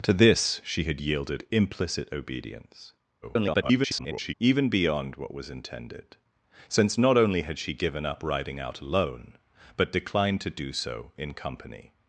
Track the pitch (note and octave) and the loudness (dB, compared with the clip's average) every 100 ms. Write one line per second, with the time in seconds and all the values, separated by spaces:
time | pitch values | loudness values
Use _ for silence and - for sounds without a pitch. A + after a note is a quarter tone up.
0 | - F#2 A2+ E2+ - - - - D#2+ C#2+ | 2 8 8 8 2 -4 -6 -4 -2 -2
1 | C#2+ D2 C#2+ C#2+ - A2 F#2+ - F2 - | 0 -2 -2 -6 0 2 2 0 -4 -4
2 | - D2 C2+ B1+ A1+ A1+ - - - _ | -6 -8 -8 -10 -10 -14 -18 -20 -20 _
3 | _ _ A2+ A2+ G2 D2+ - B2 C3+ - | _ _ -6 -2 2 2 4 2 2 -2
4 | - D2 - D2+ A#2+ C3 C3+ G#2 E2 D2 | -6 -6 -6 0 2 4 2 4 4 2
5 | C2+ C2+ C2+ C#2 C2+ C2 B1+ B1 A#1 - | -4 -8 -10 -10 -10 -12 -10 -12 -12 -16
6 | - - _ _ _ - - - G#2 A#2 | -18 -20 _ _ _ -20 -2 2 4 4
7 | B2+ A#2+ A2 F2+ D#2 D#2 - D2 E2+ D2+ | 6 6 6 2 -2 -6 -6 -2 -2 -2
8 | D2+ C#2 D#2+ C#2+ C#2 C#2 B1+ - C#2 F#2 | -6 -4 -2 -2 -4 -8 -8 -10 -2 0
9 | D#2+ A#1+ A1+ _ _ _ - - A2 F#2 | 0 -4 -18 _ _ _ -14 -2 0 0
10 | - G#2 G2+ G2 F#2+ - C2+ C#2 - A1+ | -2 0 0 0 -4 -6 -8 -6 -8 -8
11 | - - D2 C#2+ C#2+ B1+ - A1 - _ | -12 -10 -10 -8 -10 -10 -14 -16 -20 _